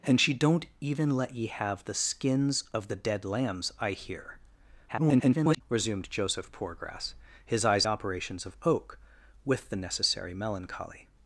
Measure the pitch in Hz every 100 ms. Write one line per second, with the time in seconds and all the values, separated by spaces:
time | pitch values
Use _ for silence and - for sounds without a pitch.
0 | - 127 - 127 151 170 - _ 143 143
1 | 147 131 127 123 110 - 104 98 - 104
2 | - - 135 135 139 139 - 110 104 98
3 | 110 104 98 107 127 92 - - 107 95
4 | - 85 - - - _ - - - -
5 | 156 131 131 135 151 160 - 117 107 98
6 | 90 - 98 - - - 90 85 - -
7 | - - - - - 113 113 101 104 107
8 | 101 92 - 92 95 - 165 139 - -
9 | - - - - 139 131 - 101 90 -
10 | - - 90 92 110 98 92 - - -
11 | - _